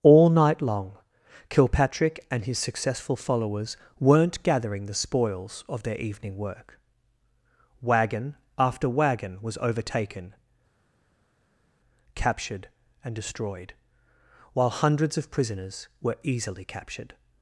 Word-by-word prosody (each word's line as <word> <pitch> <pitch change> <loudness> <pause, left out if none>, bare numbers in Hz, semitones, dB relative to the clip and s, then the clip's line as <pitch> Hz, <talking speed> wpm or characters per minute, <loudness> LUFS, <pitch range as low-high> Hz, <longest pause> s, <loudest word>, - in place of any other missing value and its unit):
All 155 +2 +12
night 155 -1 +5
long 100 -5 -3 0.5
Kilpatrick 145 +3 +3
and 125 -2 -2
his 125 -3 -3
successful 130 +2 -2
followers 110 -4 -3 0.2
weren't 155 +5 +6
gathering 105 -5 0
the 105 0 -9
spoils 100 -7 -2
of 120 -4 -6
their 110 -3 -4
evening 105 -2 -8
work. 100 -2 -10 1.0
Wagon 120 +3 +1 0.2
after 130 +2 +2
wagon 120 -9 0
was 115 -1 -7
overtaken, 110 -5 -4 1.8
captured, - - -3 0.4
and 115 - -8
destroyed, 105 -4 -8 0.8
while 125 -1 +3
hundreds 150 +5 +2
of 155 0 -4
prisoners 100 -9 -4
were - - -2
easily 105 -8 -4
captured. - - -12
115 Hz, 105 wpm, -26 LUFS, 105-140 Hz, 1.8 s, All